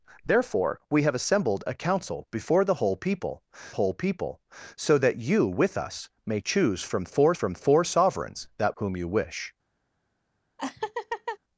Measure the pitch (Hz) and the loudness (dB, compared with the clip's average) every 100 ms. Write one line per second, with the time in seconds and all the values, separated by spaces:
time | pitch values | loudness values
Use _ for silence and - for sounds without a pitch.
0 | _ - - 208 247 98 82 - _ 147 | _ -12 2 2 2 0 0 -4 _ 2
1 | 147 127 - 202 139 98 - 127 170 190 | 2 0 0 2 2 -2 -4 -4 -2 -2
2 | - 73 - 110 - 165 196 180 104 95 | -2 -10 -6 -8 2 2 4 2 0 0
3 | 92 98 73 67 _ - - - 98 90 | -2 -2 -4 -8 _ -20 -10 0 0 0
4 | 190 185 71 - _ - - - - 143 | -4 -2 -6 -8 _ -20 -20 -6 2 4
5 | 127 - 117 208 110 92 175 - 71 - | 4 0 0 2 2 0 -2 -2 -8 -12
6 | - _ - 107 - 202 147 90 - 104 | -16 _ -6 -4 -2 2 2 0 -4 -4
7 | 90 - 147 175 101 87 - 147 175 170 | -2 2 2 2 -4 -2 4 4 4 2
8 | 185 90 57 - - - 107 - 101 92 | 2 0 -10 -12 -18 -2 -2 -2 -4 -4
9 | 87 101 - - - _ _ _ _ _ | -2 -2 -2 -8 -12 _ _ _ _ _
10 | _ _ _ _ _ _ 269 - 415 466 | _ _ _ _ _ _ -10 -6 -8 -8
11 | 466 453 - 427 _ | -6 -8 -8 -12 _